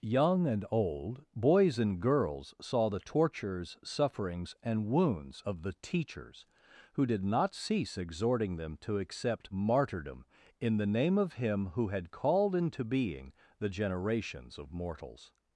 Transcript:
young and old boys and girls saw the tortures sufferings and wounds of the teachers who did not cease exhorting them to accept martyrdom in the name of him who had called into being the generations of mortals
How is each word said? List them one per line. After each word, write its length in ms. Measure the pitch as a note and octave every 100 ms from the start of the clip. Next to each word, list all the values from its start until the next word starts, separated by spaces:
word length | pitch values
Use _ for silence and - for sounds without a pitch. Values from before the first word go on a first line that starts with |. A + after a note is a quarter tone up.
young 440 | A2 B2+ D#3+ F#3 E3
and 180 | G#2+ G2+
old 540 | A2+ F#2+ D2 E2 B2+ -
boys 420 | A2+ B2 F#3+ F#3+ A#2
and 220 | G#2+ F2+
girls 560 | G#2+ C#3+ F2 C#2+ C#2 -
saw 300 | - B2 A2
the 100 | G2
tortures 760 | - D3 D#3+ - G#2 F#2 E2+ -
sufferings 720 | - - C#3+ - F#2+ F2 F2 -
and 240 | A#2 A2 G#2
wounds 560 | C#3+ F3+ F2 C#2 -
of 200 | - F2
the 100 | F#2 -
teachers 640 | - F3 D#3 - B1+ - - _ _ - -
who 140 | - C3
did 180 | G#2+
not 300 | G2 A#2 G3
cease 420 | - - G#3+ A#2+ -
exhorting 600 | F2 E2 A2+ B2 G#2 E2+
them 200 | D#2+ D2+
to 160 | - G2+
accept 520 | F#2 - B2 A2+ -
martyrdom 760 | F#2+ G#2 B2+ C#3 F#2 C#2 C2 - _ - _
in 160 | A#2 A2
the 80 |
name 320 | G2+ G#2+ D#3 G3
of 180 | F#3+
him 340 | - A#2 G2+ F#2+
who 200 | G2+ G#2+
had 220 | G2+ F2
called 440 | - - F3+ G3+
into 300 | F3+ E3+ -
being 480 | A2+ C3 A2+ C#2 C2+ _ - _
the 120 | G#2
generations 880 | F2+ G#2 F#2 G2 A2+ - B1+ B1+ -
of 120 | D2
mortals 600 | E2+ F2 D#2+ C2 A#1 - _ _